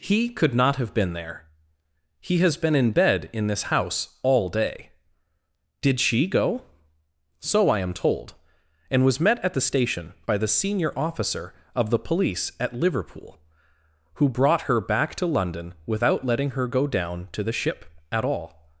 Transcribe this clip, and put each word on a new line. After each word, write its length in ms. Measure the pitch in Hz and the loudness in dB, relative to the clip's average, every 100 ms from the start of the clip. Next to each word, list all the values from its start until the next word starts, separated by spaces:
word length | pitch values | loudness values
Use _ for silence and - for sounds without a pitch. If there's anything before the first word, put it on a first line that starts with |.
"He 260 | - 208 240 | 2 2 2
could 260 | - 151 | 0 0
not 220 | 120 131 135 | 4 2 0
have 180 | 117 | -2
been 180 | 110 92 | 0 -2
there. 360 | 85 82 82 - _ _ _ _ _ _ _ | -4 -10 -14 -18 _ _ _ _ _ _ _
He 200 | - 175 | -2 2
has 180 | 180 147 | 2 2
been 160 | 160 | 2
in 160 | 147 120 | 4 4
bed 380 | 110 185 95 - | 4 4 2 -2
in 140 | 110 | -4
this 240 | 104 101 - | -2 -2 0
house 480 | 147 90 - - _ | -2 0 -4 -8 _
all 260 | 131 131 90 | 2 2 2
day. 440 | 104 107 - - _ _ _ _ _ _ _ _ _ | -2 -2 -4 -18 _ _ _ _ _ _ _ _ _
Did 180 | 139 127 | 0 2
she 260 | - 113 | 0 0
go?" 380 | 185 120 117 247 - _ _ _ _ _ _ _ | 2 2 0 -2 -8 _ _ _ _ _ _ _
"So 300 | - 214 180 | -2 2 4
I 120 | 107 | 2
am 120 | 90 | 0
told; 400 | 90 160 78 58 - _ _ _ _ _ | 0 0 0 -6 -20 _ _ _ _ _
and 160 | 131 | 2
was 140 | 131 127 | 2 4
met 180 | 180 233 | 2 2
at 80 | - | -2
the 140 | 139 - | -2 0
station 480 | 139 120 - 82 - | 0 0 -4 -10 -10
by 140 | - 104 | -2 0
the 80 | 107 | 0
senior 440 | - 196 208 160 - | 0 0 0 -2 -2
officer 560 | 160 - 104 - 87 - _ | -4 -2 -4 -4 -10 -16 _
of 160 | 123 107 | -2 0
the 80 | 117 | 0
police 520 | - 175 156 90 - - | 0 0 0 -2 -8 -6
at 140 | 127 | -6
Liverpool, 680 | 120 180 135 85 - - - _ _ _ _ _ _ _ | 0 0 0 -6 -12 -18 -20 _ _ _ _ _ _ _
who 120 | - 143 | 0 0
brought 340 | 117 139 160 | 2 2 2
her 200 | - 117 | 2 0
back 320 | 101 110 151 - | 2 0 0 -2
to 100 | 175 | -2
London 480 | 131 90 85 85 - | 0 -2 -4 -10 -12
without 400 | - 107 120 180 | -4 0 2 2
letting 260 | 131 120 143 135 | 0 0 0 -2
her 100 | 123 | 0
go 200 | 131 143 | 0 0
down 420 | 107 87 87 90 | 0 -2 -6 -6
to 100 | - | -4
the 100 | 104 | -4
ship 320 | - - - - - _ | -2 -4 -6 -14 -20 _
at 140 | 113 | -4
all. 440 | 127 110 82 - - _ | -2 -4 -6 -16 -20 _